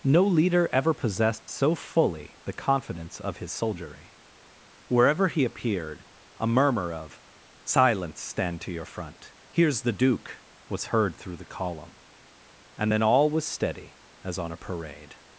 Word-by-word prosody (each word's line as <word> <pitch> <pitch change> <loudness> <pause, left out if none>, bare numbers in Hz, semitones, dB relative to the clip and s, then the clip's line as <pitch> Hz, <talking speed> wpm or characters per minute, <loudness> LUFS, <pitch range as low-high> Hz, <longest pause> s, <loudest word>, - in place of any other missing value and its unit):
No 150 +7 +6
leader 175 -1 +4
ever 145 +5 +3
possessed 110 -3 -1
so 150 +5 +2
fully 85 - -1
the - - -5
confidence 90 -12 -2
of - - -6
his - - -8
soldiery: 85 -9 -6 0.7
wherever 145 +10 +5
he 160 -5 +1
appeared, 105 -8 -4 0.3
a 115 - -2
murmur 115 -8 +3
of 80 -3 -11 0.5
'Silence 105 - +3
stand 85 -2 -4
to 90 - -7
your 85 -2 -7
front - - -13 0.2
here's 155 -8 +3
the 120 - +1
Duke,' 125 +4 0 0.3
was - - -4
heard 105 -6 +1
through 90 - -11
the - - -14
column, 90 -4 -8 0.8
and 110 0 +1
then 110 0 +3
all 130 +7 +6
was 155 0 -1
steady - - -5 0.3
as 90 -1 -5
on 85 -2 -4
a 85 - -8
parade. 75 -5 -10
110 Hz, 150 wpm, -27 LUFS, 85-135 Hz, 0.8 s, No